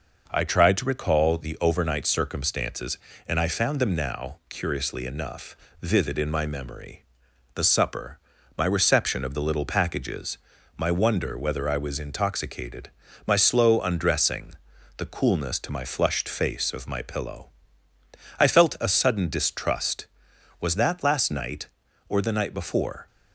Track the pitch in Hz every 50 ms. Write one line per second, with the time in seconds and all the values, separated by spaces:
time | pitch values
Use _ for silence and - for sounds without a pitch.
0 | _ _ _ _ _ - - 82 82 78 - 92 85 92 98 - 127 131 131 -
1 | - 85 80 76 78 80 82 80 73 80 80 - 85 82 80 87 82 80 73 76
2 | - - - 80 73 69 - 76 69 - - 69 60 58 - - 62 64 - -
3 | - - - - _ - 82 82 82 82 - - 117 135 151 139 127 107 90 80
4 | 73 64 - - 62 65 69 _ _ _ - - - 82 73 69 69 - - 64
5 | 62 64 67 78 76 58 - - - - - _ - - _ - - 85 101 101
6 | 80 73 67 76 76 76 78 80 78 76 73 69 65 58 55 52 52 50 - -
7 | _ _ _ _ _ _ _ _ _ _ _ 82 80 - - - 95 - - 50
8 | 57 - 69 _ _ _ _ _ _ _ _ - 80 90 101 95 - - 135 120
9 | - - - 69 65 64 67 73 73 78 78 73 73 - - 101 90 85 - -
10 | - 55 52 50 - - - _ _ _ _ _ _ _ _ - 80 87 87 90
11 | 104 117 110 90 71 64 58 60 69 76 71 71 71 73 73 71 71 73 71 71
12 | 73 71 71 - 101 98 - - - 67 - - 64 60 64 62 - - _ _
13 | _ - - - - - 104 98 - - - 120 117 117 113 110 - 92 87 85
14 | 85 87 78 76 - - 60 53 55 55 - - _ - - - - - - -
15 | - - - - 139 123 98 80 71 65 - - - - 71 67 64 - - -
16 | 85 80 - - - - - - - 67 57 - - - - 65 64 - 69 62
17 | - - - 73 62 57 52 58 - - _ _ _ _ _ _ _ _ _ _
18 | _ _ - - - - - - 147 135 - 175 170 156 - - 131 110 - -
19 | - 135 113 104 92 80 76 78 - - - - - - 62 57 - - - -
20 | - _ _ _ _ _ _ _ _ - - _ - 85 82 92 117 156 180 -
21 | - 143 151 139 - - 76 67 60 62 73 73 - - _ _ _ _ _ _
22 | _ _ 104 101 98 113 107 107 104 - - - 82 - - 110 73 53 - -
23 | - _ _ _ _ _